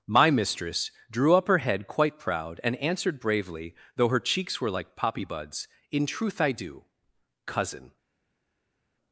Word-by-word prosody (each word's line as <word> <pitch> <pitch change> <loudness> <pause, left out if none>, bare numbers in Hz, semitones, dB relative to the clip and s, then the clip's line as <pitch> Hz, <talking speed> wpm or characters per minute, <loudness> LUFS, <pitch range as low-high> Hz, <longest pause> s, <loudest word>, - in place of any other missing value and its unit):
My - - +8
mistress 445 - 0 0.2
drew 155 +6 +6
up 185 0 +4
her 190 -3 +6
head 100 -7 -1
quite 150 +6 +1
proud, 80 - -4
and 120 0 +1
answered 170 +1 -1
bravely, 95 -7 -3 0.2
though 120 - +5
her 125 +2 +2
cheeks 185 +9 -1
were - - -1
like 90 -1 -6
poppy - - -2
buds, 75 -1 -7 0.2
''In 145 0 +1
truth 205 +7 -3
I 150 -4 +3
do. 115 - -11 0.6
Cousin. - - -4
130 Hz, 150 wpm, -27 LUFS, -, 0.6 s, My